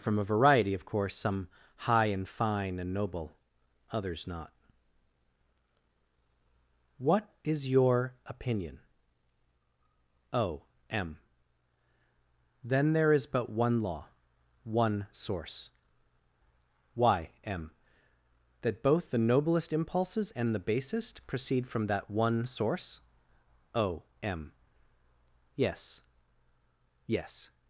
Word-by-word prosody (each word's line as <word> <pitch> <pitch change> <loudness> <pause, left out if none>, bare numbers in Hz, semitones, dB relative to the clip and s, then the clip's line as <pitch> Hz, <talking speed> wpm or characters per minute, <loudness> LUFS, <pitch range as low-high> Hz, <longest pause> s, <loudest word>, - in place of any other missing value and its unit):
From 110 -1 +1
a 105 - +1
variety, 110 0 +6
of 95 - -5
course, 100 -3 -2
some 95 -2 -2 0.3
high 115 -2 +4
and 95 -2 -2
fine 100 -4 -1
and 90 0 -5
noble, 95 -5 -4 0.6
others 95 -8 -4
not. 85 -4 -9 2.5
What 195 +11 +3
is 150 -3 -1
your 130 -1 +5
opinion? 95 - -5 1.5
O - - -1 0.3
M. 80 -2 -4 1.4
Then 135 +5 +3
there 155 -1 +6
is 145 -1 +4
but 125 -4 -1
one 120 +1 +2
law, 85 -7 -5 0.6
one 110 -3 +1
source. - - -5 1.2
Y - - +4
M. 85 -7 -7 0.9
That - - -2
both 155 +5 +4
the 115 -2 +2
noblest 155 +7 +3
impulses 185 +6 0
and 120 -1 0
the 100 -5 -4
basest 135 - -2
proceed 130 -1 0
from 115 -4 -2
that 100 -1 -1
one 115 +2 +1
source? 125 0 -2 0.7
O - - 0 0.2
M. 90 -9 -5 1.0
Yes - - -1 1.0
Yes. - - -3
115 Hz, 100 wpm, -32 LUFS, 100-135 Hz, 2.5 s, variety